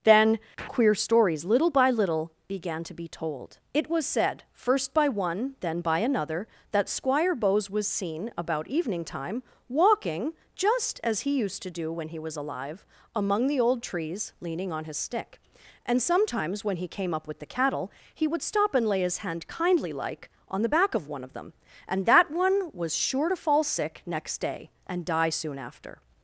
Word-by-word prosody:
Then, 220 0 +8 0.3
queer 215 -3 +4
stories, 195 -8 +3
little 250 - +4
by 260 -4 +6
little, 165 -8 0 0.2
began 170 -4 -5
to - - -10
be 170 0 -9
told. 155 -6 -8
It 300 +2 +1
was 330 -3 +1
said, - - 0
first 260 +1 0
by 310 -2 +5
one, 205 +2 -2
then 170 -1 -2
by 165 -1 +1
another, 210 - -1 0.2
that 205 -2 +2
Squire 305 +7 +2
Bowes 205 -3 +2
was 210 +1 -1
seen, 180 +3 -3
about 160 -2 -3
evening 225 - -1
time, 185 - -6 0.3
walking, 285 - +3 0.2
just 450 +5 +1
as 225 -3 +1
he 280 0 0
used 205 -7 -2
to 185 - -7
do 165 -2 -5
when 165 -1 -6
he 165 - -9
was 160 0 -6
alive, 145 +3 -7 0.3
among 205 +2 +2
the 280 0 +1
old 240 0 +3
trees, 175 +2 -4
leaning 175 +2 -4
on 155 0 -5
his 155 -2 -6
stick; 235 - -5 0.5
and, 245 +1 +2
sometimes 235 - +1
when 200 -3 0
he 180 +1 -5
came 185 -1 -4
up 155 0 -4
with 155 - -8
the 150 - -12
cattle, 260 - 0 0.2
he 315 - 0
would 335 +2 -2
stop 415 0 +2
and 235 -5 +3
lay 195 -2 +2
his 180 -1 0
hand 165 -4 -6
kindly 345 +1 +1
like - - -7 0.2
on 195 +3 -1
the 230 +6 +2
back 385 +5 +4
of - - -3
one - - -7
of - - -19
them; - - -11 0.4
and 190 0 -1
that 345 +6 +8
one 375 +1 +2
was 170 -2 -2
sure 285 +5 +2
to 375 - +1
fall 310 -2 +3
sick 300 - -2
next - - -4
day, - - -5 0.2
and 180 -2 -4
die 165 -1 +2
soon 155 -3 -3
after. 135 - -12
210 Hz, 195 wpm, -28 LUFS, 165-275 Hz, 0.5 s, Then